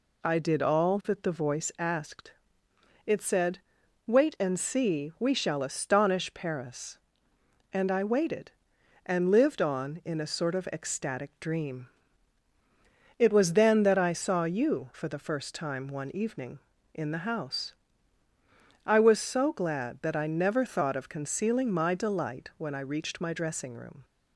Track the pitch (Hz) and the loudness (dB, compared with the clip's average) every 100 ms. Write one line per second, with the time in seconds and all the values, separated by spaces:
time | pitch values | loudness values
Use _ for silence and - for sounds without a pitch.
0 | _ _ 170 165 160 151 131 156 175 196 | _ _ 0 0 2 2 4 4 4 2
1 | - 196 190 170 151 147 - - 170 170 | 0 -2 -2 0 0 0 -4 -4 -2 -2
2 | 151 - - _ _ _ _ _ _ _ | -6 -16 -20 _ _ _ _ _ _ _
3 | - 208 - 190 175 180 _ _ _ _ | -2 -2 2 0 0 -2 _ _ _ _
4 | - 240 311 - 190 185 - 262 240 151 | 4 4 4 0 -2 0 -2 0 0 0
5 | 147 - 247 269 - 143 135 - - 202 | -4 -2 0 0 0 -2 -4 -6 2 4
6 | 208 185 - - 175 151 123 - - - | 4 2 -4 -8 -6 -6 -8 -14 -16 -16
7 | _ _ _ _ _ _ _ 190 190 190 | _ _ _ _ _ _ _ -2 0 0
8 | 208 247 320 - - _ _ _ _ _ | 0 0 0 -4 -10 _ _ _ _ _
9 | - 180 180 208 294 - 165 131 135 160 | -4 0 6 6 6 2 0 0 -4 -8
10 | - 160 151 - 170 185 180 175 - - | -6 -6 -4 -2 -2 -2 -6 -8 -8 -6
11 | 151 131 143 _ 160 160 147 127 127 _ | -4 -6 -8 _ -4 -4 -4 -8 -14 _
12 | _ _ _ _ _ _ _ _ _ _ | _ _ _ _ _ _ _ _ _ _
13 | _ _ 226 208 180 170 220 220 202 190 | _ _ 6 6 6 6 6 6 6 4
14 | 175 170 - 180 165 190 302 160 123 - | 2 0 0 0 0 0 0 0 -4 -8
15 | 160 147 - 147 - - 156 131 135 139 | -8 -6 -4 -6 -6 -8 -6 -6 -8 -8
16 | 135 185 220 - 123 143 _ _ _ - | -8 -4 -4 -6 -10 -12 _ _ _ -8
17 | 151 160 196 233 135 - - _ _ _ | -4 -4 -4 -6 -6 -8 -8 _ _ _
18 | _ _ _ _ _ _ _ _ - 214 | _ _ _ _ _ _ _ _ 2 6
19 | 220 214 - 254 285 - 170 147 120 127 | 8 6 0 0 0 0 -2 -2 -6 -6
20 | 160 156 156 160 185 233 247 - 139 135 | -4 -2 -2 0 0 0 -2 0 0 -2
21 | - 160 147 - 220 247 254 180 165 185 | -6 -10 -6 -2 0 0 0 0 0 0
22 | 220 196 127 131 - _ 156 139 135 151 | -2 -2 -4 -6 -16 _ -6 -6 -4 -6
23 | - - 165 165 165 160 131 117 120 139 | -6 -6 -6 -2 -4 -4 -10 -12 -14 -18
24 | - _ _ | -20 _ _